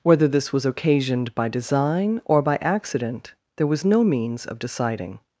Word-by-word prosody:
Whether 165 -2 +6
this 140 -1 0
was 135 -1 -1
occasioned 130 -4 0
by 115 -1 -1
design 145 - 0
or 150 -1 +5
by 145 0 +1
accident 125 - -3 0.2
there 155 - +1
was 155 +3 -1
no 215 +4 +5
means 120 - -1
of 115 - -9
deciding. 115 -6 -5
140 Hz, 165 wpm, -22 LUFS, 120-155 Hz, 0.2 s, Whether